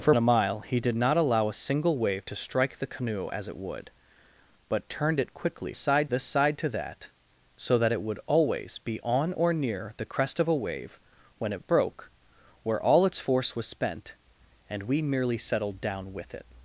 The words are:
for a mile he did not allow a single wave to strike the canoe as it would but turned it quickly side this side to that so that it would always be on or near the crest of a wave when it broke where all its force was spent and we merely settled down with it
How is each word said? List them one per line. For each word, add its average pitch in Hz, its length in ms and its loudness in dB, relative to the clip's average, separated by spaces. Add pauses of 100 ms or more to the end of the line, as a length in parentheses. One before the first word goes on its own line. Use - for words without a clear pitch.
for 151 140 6
a 117 60 6
mile 107 400 4
he 123 180 -2
did 120 160 2
not 123 220 2
allow 117 320 4
a - 140 -2
single 151 360 0
wave 98 260 0
to 104 100 -8
strike - 420 -2
the - 80 -4
canoe 107 480 -4
as 98 140 -6
it 69 100 -10
would 80 320 -8 (800)
but - 200 -2
turned 151 300 0
it - 140 -4
quickly - 420 -6
side 147 320 2
this 127 160 -2
side 147 340 2
to 151 120 -2
that 80 400 -8 (480)
so - 180 2
that 113 160 4
it 104 80 0
would 104 260 -4
always 123 560 0
be 110 220 -4
on 139 300 0
or 170 180 2
near 113 460 -2
the 110 80 -4
crest - 340 -2
of 156 80 4
a 165 80 2
wave 82 400 -4 (420)
when 107 140 -2
it 92 140 -8
broke - 440 0 (520)
where 110 200 0
all 147 220 6
its - 160 0
force 127 340 0
was 117 120 -4
spent - 480 -6 (560)
and 104 140 -6
we 135 180 0
merely 127 360 0
settled 104 440 -2
down 98 320 -4
with 90 200 -10
it - 120 -14 (200)